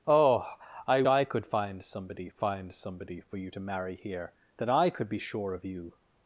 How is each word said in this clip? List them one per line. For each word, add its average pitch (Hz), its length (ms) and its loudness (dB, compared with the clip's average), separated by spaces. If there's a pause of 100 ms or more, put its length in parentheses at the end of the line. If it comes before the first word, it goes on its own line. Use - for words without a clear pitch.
Oh! 147 400 6 (400)
I 131 180 4
I 135 200 6
could 117 220 -2
find 101 360 -2
somebody 92 460 -10
for - 160 -6
find 98 380 -4
somebody 90 480 -10
for - 160 -12
you 95 160 -6
to 101 80 -10
marry 95 360 -6
here, 90 380 -8 (240)
that 117 120 -2
I 151 200 4
could 110 200 -6
be 107 80 -4
sure 101 360 -6
of 90 120 -10
you!" 87 300 -10 (300)